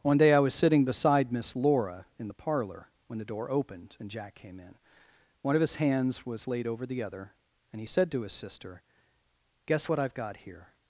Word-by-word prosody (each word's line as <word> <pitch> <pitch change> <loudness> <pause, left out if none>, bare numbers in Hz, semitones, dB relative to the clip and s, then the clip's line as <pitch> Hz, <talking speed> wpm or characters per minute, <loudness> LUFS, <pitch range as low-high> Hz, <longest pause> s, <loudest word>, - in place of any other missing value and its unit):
One 145 0 +4
day 155 0 +8
I 145 - +8
was 135 -2 +2
sitting 155 -4 +5
beside 135 0 +3
Miss 120 0 -3
Laura 125 -9 +1
in 115 - -9
the 100 - -9
parlor, 145 -10 -5 0.2
when 115 - -9
the 110 - -8
door 110 +2 -7
opened 115 -11 -5
and 105 -3 -12
Jack 105 -2 -11
came 95 -3 -18
in. 90 0 -20 0.7
One 140 +2 +1
of 160 - +3
his 160 - +1
hands 135 -4 0
was 115 0 -9
laid 120 -1 -3
over 115 +2 -5
the 125 -1 -6
other, 95 -1 -11 0.4
and 110 - -11
he - - -9
said 180 +10 +1
to 130 -3 -2
his 100 -4 -9
sister, 90 -1 -12 0.8
"Guess 155 +1 -1
what 160 -2 0
I've 135 -3 -2
got - - -8
here." - - -19
125 Hz, 215 wpm, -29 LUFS, 105-145 Hz, 0.8 s, day